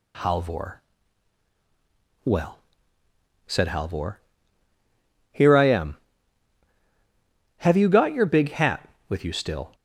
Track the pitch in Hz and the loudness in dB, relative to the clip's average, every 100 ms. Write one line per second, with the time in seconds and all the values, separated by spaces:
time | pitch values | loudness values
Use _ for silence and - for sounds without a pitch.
0 | _ - 92 87 85 82 - - _ _ | _ -6 -4 -2 -4 -8 -10 -14 _ _
1 | _ _ _ _ _ _ _ _ _ _ | _ _ _ _ _ _ _ _ _ _
2 | _ _ 135 92 69 - _ _ _ _ | _ _ -2 -2 -2 -16 _ _ _ _
3 | _ _ _ _ - - 85 76 80 80 | _ _ _ _ -8 -2 -2 -4 -6 -8
4 | 76 104 _ _ _ _ _ _ _ _ | -8 -12 _ _ _ _ _ _ _ _
5 | _ _ _ - 143 143 139 110 76 - | _ _ _ 2 6 6 4 2 -2 -12
6 | _ _ _ _ _ _ _ _ _ _ | _ _ _ _ _ _ _ _ _ _
7 | _ _ _ _ _ _ 175 180 202 202 | _ _ _ _ _ _ 0 2 4 4
8 | 311 302 196 156 143 - 147 - - _ | 2 -2 2 2 0 0 -2 -2 -12 _
9 | _ 98 87 - - 71 - _ | _ -8 -6 -8 -8 -8 -10 _